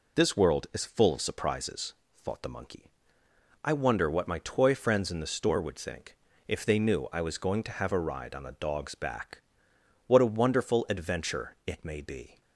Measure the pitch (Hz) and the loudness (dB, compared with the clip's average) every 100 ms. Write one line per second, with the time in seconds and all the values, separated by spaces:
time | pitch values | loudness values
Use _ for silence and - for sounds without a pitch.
0 | _ - 170 - 90 71 - 104 - - | _ 2 2 4 4 4 -2 -8 -6 4
1 | 104 67 - - 78 65 - - - _ | 4 4 -6 -2 -4 -2 -8 -10 -12 _
2 | _ _ - - 135 120 113 - _ _ | _ _ -10 -8 -10 -12 -14 -20 _ _
3 | _ _ _ _ _ _ - 147 131 107 | _ _ _ _ _ _ -4 2 2 4
4 | 80 82 90 82 - - 131 135 117 104 | 2 0 -2 -6 -4 2 4 4 2 0
5 | 90 85 78 - 107 85 76 67 - - | 0 -4 -6 -2 0 0 -2 -8 -12 -12
6 | - _ _ _ - 107 - 107 110 87 | -18 _ _ _ -6 -4 2 2 4 2
7 | 65 85 82 - 92 104 110 - 95 95 | 0 -4 -4 -2 -2 -2 -4 -4 -2 0
8 | 80 67 62 67 65 69 78 73 73 - | -2 -6 -10 -10 -12 -6 -4 -4 -6 -8
9 | 69 58 - - _ _ _ _ _ _ | -8 -8 -14 -18 _ _ _ _ _ _
10 | - 127 120 107 127 127 - 117 - 98 | 6 6 6 4 4 2 2 0 2 -4
11 | 85 87 - 65 57 _ - 87 82 76 | -2 -4 -2 -6 -8 _ -10 -10 -10 -10
12 | 71 67 60 _ _ | -10 -12 -14 _ _